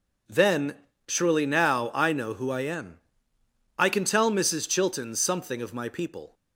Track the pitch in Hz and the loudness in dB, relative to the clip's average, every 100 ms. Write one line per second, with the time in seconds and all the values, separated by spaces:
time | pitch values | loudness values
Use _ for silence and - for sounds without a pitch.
0 | _ _ _ 113 202 160 143 - _ _ | _ _ _ 2 4 2 -2 -8 _ _
1 | - - 175 156 143 151 165 127 120 135 | -8 -2 2 2 2 2 2 2 -2 -2
2 | 160 151 113 98 127 131 139 170 98 82 | 0 -2 -6 -6 -6 -4 -6 -8 -12 -20
3 | _ _ _ _ _ _ _ - 190 202 | _ _ _ _ _ _ _ 2 4 4
4 | 180 214 226 202 165 160 - - 190 165 | 2 4 4 4 0 0 -2 0 0 -2
5 | 117 110 - 180 - 123 117 120 120 - | -6 -2 0 -2 -4 -8 -6 -6 -8 -6
6 | 170 87 76 _ _ | -8 -8 -16 _ _